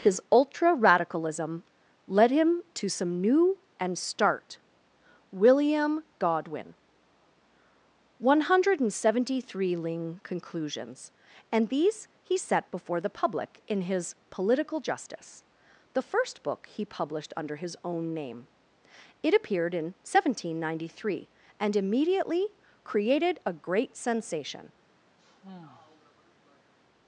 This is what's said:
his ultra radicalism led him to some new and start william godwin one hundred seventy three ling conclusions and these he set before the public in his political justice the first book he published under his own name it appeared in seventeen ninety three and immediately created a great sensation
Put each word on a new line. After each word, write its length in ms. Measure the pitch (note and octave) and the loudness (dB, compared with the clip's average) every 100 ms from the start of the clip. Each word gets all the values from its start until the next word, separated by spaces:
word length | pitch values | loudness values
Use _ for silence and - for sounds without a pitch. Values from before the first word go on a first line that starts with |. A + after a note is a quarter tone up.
his 180 | G#3+ F#3 _ | 4 2 _
ultra 420 | A#3 C#4 - E4+ | 4 4 2 2
radicalism 880 | D#4 G#3+ F3 E3+ E3 D#3+ D#3 D#3 E3 - _ _ _ - | 6 6 6 2 -4 -4 -4 -6 -6 -12 _ _ _ 0
led 240 | G3 A#3+ | 4 6
him 320 | C#4+ D#4+ F4 - | 6 2 2 -4
to 160 | - G3 | -6 -6
some 320 | - F3 F3+ | -4 -4 0
new 380 | G3 D4 F4 G4 _ - | 2 4 4 0 _ -8
and 200 | F#3 F3 | -6 -4
start 580 | - - G3+ C#3 _ - _ _ _ _ _ _ _ | -8 2 2 2 _ -20 _ _ _ _ _ _ _
william 760 | F#3+ A3 C#4 D4 D4+ D4+ D#4 - _ | 4 6 6 4 2 0 -2 -6 _
godwin 560 | F3 D#3+ E3 D3 E2 - _ _ _ _ _ _ _ _ _ _ _ _ _ _ | 0 0 -4 -12 -12 -20 _ _ _ _ _ _ _ _ _ _ _ _ _ _
one 240 | A#3+ D4+ | 4 4
hundred 380 | D4 F#4 F#4 F4 A3+ | 6 4 4 2 0
seventy 500 | - A3 A3 B3 C4 | 2 2 2 -2 -4
three 340 | - F#3 F#3 | -6 -2 -2
ling 440 | F3 E3 E3 E3 E3+ | 0 -4 -4 -6 -10
conclusions 880 | - F3+ - E3+ D3+ C#3 A#2 B2+ - _ _ - _ | -8 -8 -6 -8 -6 -8 -12 -14 -20 _ _ -20 _
and 180 | A3+ A#3 | 0 0
these 380 | C4+ F4+ - - _ | 2 0 0 -18 _
he 120 | _ | _
set 360 | F#4 - F3+ - | -4 0 -2 -2
before 280 | F#3 - F3 | -12 -4 -4
the 120 | D#3 | -4
public 500 | - D#4+ D#3 A2 - - | -2 -2 -2 -8 -16 -6
in 140 | G3+ | -4
his 340 | F3 F#3+ E3+ - _ | -2 -4 -4 -14 _
political 480 | - F#3+ C4 D4+ D#4 | -4 0 0 -2 -6
justice 640 | A3 C3 - - - - _ _ _ _ _ | -6 -8 -10 -18 -18 -20 _ _ _ _ _
the 80 | C4 | -6
first 400 | - G#4+ B4+ - | -2 -2 -2 -6
book 260 | D3 A#2 - | -8 -8 -10
he 160 | - | -10
published 480 | G#3 - D#3 D#3 D3+ - | -10 -6 -6 -6 -8 -10
under 200 | D3+ D3 | -8 -8
his 200 | F3 E3 | -10 -10
own 280 | F3 E3+ E3 | -8 -6 -4
name 320 | D#3+ C#3 A#2+ D3+ _ _ _ _ - - _ | -6 -8 -12 -18 _ _ _ _ -20 -20 _
it 140 | D4+ | 0
appeared 400 | G#4 - F#3 E3+ | 0 0 -2 -2
in 180 | F3 D#3+ - | -4 -6 -10
seventeen 580 | - F#4 F4 A3+ E3+ D#3+ | 0 2 2 -4 -6 -4
ninety 360 | D#3+ D#3+ E3 | -4 -6 -8
three 340 | - A3 E3 - _ _ _ | -8 -6 -6 -8 _ _ _
and 160 | G#3 | -2
immediately 720 | G#3 G3 A#3+ D#4 F#4+ - E4+ G#4 _ _ _ | 0 0 0 2 0 0 -2 -2 _ _ _
created 560 | - G#3 G#3 C#4+ E4+ F4 | -4 -2 2 2 2 -2
a 60 | - | -6
great 460 | E3 - F#3+ - - | -8 -2 -2 -2 -6
sensation 760 | B3 A3+ - D#3+ C3+ C#3+ - _ _ _ _ _ _ _ F#3+ F3+ D#3 A#2+ - _ _ _ _ _ _ _ _ _ _ _ | -4 -4 -4 -8 -8 -14 -18 _ _ _ _ _ _ _ -20 -18 -20 -20 -20 _ _ _ _ _ _ _ _ _ _ _